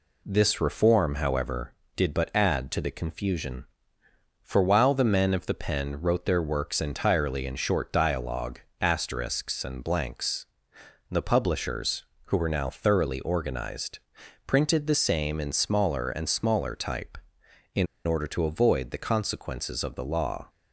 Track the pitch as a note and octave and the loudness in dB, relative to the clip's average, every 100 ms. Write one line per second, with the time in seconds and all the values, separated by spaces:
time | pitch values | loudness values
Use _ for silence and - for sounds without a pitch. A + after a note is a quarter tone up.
0 | _ _ - G2+ G#2 - D2+ - A2 A2 | _ _ 0 2 2 2 0 4 6 6
1 | D#2+ D2 D2 C2 C2 B1 A1+ _ _ - | 4 0 0 0 0 -4 -6 _ _ -2
2 | F2 D#2 D#2+ G#2 G2 C#2 C2+ - D2 - | 0 2 0 2 2 2 -2 -4 -4 -4
3 | E2 - G2+ F2 C#2+ B1+ - _ _ _ | -6 -2 -2 -2 -4 -8 -12 _ _ _
4 | _ _ _ _ _ G#2 F#2 G#2 C3 C3+ | _ _ _ _ _ 2 4 6 4 4
5 | A#2+ G2 F#2+ F#2 - G2 - D2 C#2 C#2+ | 4 4 4 2 -2 -4 -2 -2 -2 -2
6 | E2+ F2+ - F2+ D2+ D2+ C#2+ - D2+ C#2+ | 0 0 0 0 0 -2 -2 -4 -4 0
7 | G#2+ F2 D2 C2+ C2 C2+ - F2 - E2 | 2 2 0 -2 -4 -6 -2 -2 0 2
8 | D#2+ C2+ A#1+ B1 A#1+ B1 - _ F2+ E2 | 2 0 -4 -4 -6 -10 -20 _ 0 0
9 | - B1 A#1 - - - C#2 C2 B1+ E2+ | -2 -6 -4 -6 -8 -8 -8 -6 -2 -2
10 | B1 A1 - - - _ _ - - _ | -2 -6 -6 -6 -12 _ _ -20 -20 _
11 | _ F2+ - B2+ A2+ D2+ - A1+ - - | _ -2 2 2 2 -2 -4 -4 -4 -6
12 | _ _ - F#2 E2 D2+ C2+ - G#2 G2+ | _ _ -4 0 0 0 -4 0 2 4
13 | C#2+ C2 - F2 D2 B1+ G#1+ G#1 - - | 2 -2 -2 -2 -2 -4 -6 -8 -10 -12
14 | _ - - _ - C3+ D3+ D#3+ D3 D3 | _ -20 -20 _ 0 2 4 0 2 0
15 | - E2 D2+ D#2 D2 - - G#2 F#2+ C#2 | 2 0 0 -2 -2 -2 0 2 2 0
16 | B1+ A#1+ D#2+ - A2+ A2 B1+ A1+ - A#1+ | -4 -4 -4 -2 0 0 -2 -6 -4 -4
17 | - - - _ _ - _ - F2+ _ | -6 -14 -18 _ _ -20 _ -2 -2 _
18 | E2 D#2+ D2+ - D#2+ D#2 A#2+ D2+ B1 - | -2 0 -2 0 0 4 4 4 -2 -8
19 | - A2 G#2 - - B1+ - B1 C2+ - | -2 -2 -2 -6 -8 -8 -6 -6 -6 -4
20 | C2+ E2 C2+ G1+ - _ _ | -4 -2 -2 -4 -10 _ _